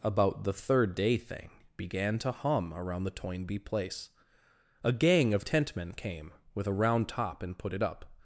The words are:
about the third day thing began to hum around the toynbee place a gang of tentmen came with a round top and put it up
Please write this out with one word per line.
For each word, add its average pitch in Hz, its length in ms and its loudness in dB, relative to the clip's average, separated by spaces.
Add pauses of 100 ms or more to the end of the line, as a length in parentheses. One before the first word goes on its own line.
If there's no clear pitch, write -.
about 101 400 2
the 98 100 0
third 117 420 2
day 104 220 2
thing - 340 -10 (260)
began 95 420 -2
to 127 120 -2
hum 117 420 -2
around 90 300 -4
the 95 80 -2
toynbee 92 520 -6
place - 460 -6 (760)
a 123 80 4
gang 135 420 6
of 101 120 0
tentmen 113 500 0
came 85 380 -8 (220)
with 101 100 -2
a 101 80 0
round 113 340 2
top 101 360 -6
and 92 140 -8
put 95 160 -6
it 98 100 0
up - 280 -4 (140)